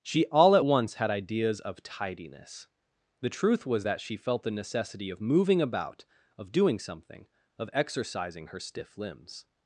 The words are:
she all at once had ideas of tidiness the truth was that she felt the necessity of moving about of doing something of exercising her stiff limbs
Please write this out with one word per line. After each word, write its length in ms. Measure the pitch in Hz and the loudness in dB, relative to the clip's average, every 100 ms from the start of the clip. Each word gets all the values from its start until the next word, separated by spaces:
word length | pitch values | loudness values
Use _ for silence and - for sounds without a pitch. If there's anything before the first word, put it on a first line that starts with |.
she 220 | - 156 | 0 0
all 300 | 165 151 185 | 4 8 10
at 100 | 196 | 8
once 320 | 139 135 113 | 6 4 2
had 160 | - 110 | -2 -2
ideas 480 | 101 90 110 110 110 | -2 -2 -2 0 -2
of 220 | 101 92 | -8 -12
tidiness 840 | - - 98 92 80 69 - - - _ _ _ _ _ | -14 -8 -8 -8 -14 -16 -18 -20 -20 _ _ _ _ _
the 80 | 120 | -6
truth 380 | - 202 233 135 | 0 2 2 0
was 180 | 113 | -2
that 180 | 101 95 | 0 -4
she 140 | - | -6
felt 280 | 107 - 120 | -6 -2 -2
the 80 | 117 | -2
necessity 580 | 104 101 117 107 98 98 | -6 -4 -4 -6 -8 -10
of 120 | 90 | -6
moving 400 | 107 160 196 185 | 2 2 4 2
about 440 | 139 104 78 - - _ _ - | 2 -2 -6 -12 -20 _ _ -16
of 140 | 95 | -4
doing 260 | 156 196 107 | 2 2 0
something 480 | - 82 _ - - _ _ - | -6 -14 _ -20 -20 _ _ -10
of 120 | 110 | -4
exercising 760 | 135 147 - 110 101 90 85 78 | -2 -2 -4 -6 -6 -8 -8 -14
her 120 | 92 | -12
stiff 380 | - - - - | -12 -12 -12 -10
limbs 500 | 104 78 - - _ _ | -10 -12 -18 -20 _ _